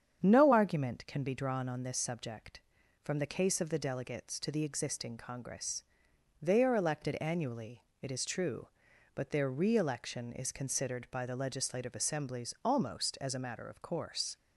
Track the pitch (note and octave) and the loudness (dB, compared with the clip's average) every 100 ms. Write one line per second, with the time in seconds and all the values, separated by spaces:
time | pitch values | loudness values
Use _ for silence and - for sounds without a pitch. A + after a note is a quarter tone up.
0 | _ _ F#3 B3 D4 A#3 G3 D#3 C3 - | _ _ 8 10 10 8 6 2 -2 -4
1 | - D3+ C3+ B2+ C3+ C3 B2+ B2+ B2+ B2 | -6 -2 -2 -2 -2 -2 -2 -4 -4 -4
2 | - A#2+ A#2+ G#2+ - - _ _ _ _ | -4 -4 -8 -10 -14 -20 _ _ _ _
3 | - D3 D3 - F#3 - D#3+ D#3+ C#3 B2+ | -2 0 0 2 2 2 0 0 0 -4
4 | B2 B2 - - - D3+ D3+ C#3 D3 - | -6 -8 -8 -6 -4 -2 -2 -2 -4 -4
5 | A#2+ A#2 - B2 A#2 - - - _ _ | -8 -10 -10 -10 -10 -8 -6 -8 _ _
6 | _ _ _ _ D3+ G#3+ C4 A#3 E3 D3+ | _ _ _ _ 2 6 6 4 2 0
7 | D3+ - D#3 F3 C#3 A#2 A2+ A#2+ _ _ | -2 -2 -2 0 -2 -4 -10 -14 _ _
8 | C3+ B2+ - - F3 - - _ _ - | -6 -4 -2 0 -2 -2 -10 _ _ -20
9 | _ - C#3+ D3+ C#3 C3 G3+ A#3 D#3 A#2+ | _ -8 -2 0 0 2 4 4 2 -2
10 | - B2+ A#2+ - C3 - C3+ - B2+ B2 | -6 -8 -8 -6 -6 -4 -2 -2 -2 -4
11 | A#2+ B2+ B2 B2+ C3+ C3 - C3 B2 G#2+ | -6 -6 -4 -2 -4 -2 -4 -4 -8 -4
12 | - D3+ C3+ B2 A#2+ - - C#4 C3 E2 | -2 -2 -4 -6 -8 -4 0 2 2 -2
13 | - - C#3 B2+ B2+ A2+ A2+ - - E3+ | -4 -4 -4 -4 -4 -8 -10 -14 -6 -6
14 | A2+ - - - _ | -4 -4 -4 -6 _